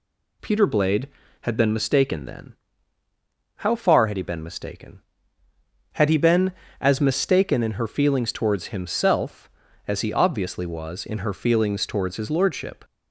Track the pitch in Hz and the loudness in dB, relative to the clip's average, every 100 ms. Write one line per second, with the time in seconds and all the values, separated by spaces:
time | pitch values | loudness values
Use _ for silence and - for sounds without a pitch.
0 | _ _ _ _ - 208 175 117 95 104 | _ _ _ _ -2 2 4 2 2 0
1 | 135 _ _ _ - 113 110 110 - 139 | -4 _ _ _ -4 2 2 2 2 2
2 | 139 76 64 50 50 - _ _ _ _ | 2 -2 -8 -12 -16 -20 _ _ _ _
3 | _ _ _ _ _ _ 208 233 - 147 | _ _ _ _ _ _ -2 0 4 6
4 | 110 98 90 85 80 - 80 - - 95 | 4 0 -4 -6 -8 -10 -12 -12 -18 -20
5 | _ _ _ _ _ _ _ _ _ - | _ _ _ _ _ _ _ _ _ 0
6 | 151 156 165 175 185 - - - 135 135 | 2 4 4 4 2 -4 -20 -2 0 2
7 | 139 - - 185 196 127 113 98 113 - | 2 0 2 2 2 0 0 -2 -4 0
8 | 143 139 117 - 110 101 - 95 87 - | 2 2 -2 -2 0 0 -2 -6 -6 -2
9 | 190 113 120 - - _ _ _ - 101 | 0 0 -2 -10 -20 _ _ _ -6 -4
10 | 110 120 180 117 90 - 90 82 80 90 | -2 0 0 0 -4 -4 -6 -6 -8 -8
11 | - 107 104 98 120 117 107 101 - 107 | -8 -4 -4 -2 0 2 2 -2 -4 -2
12 | 92 101 110 156 190 - - - - _ | -4 -4 -4 0 0 -2 -12 -14 -20 _
13 | _ | _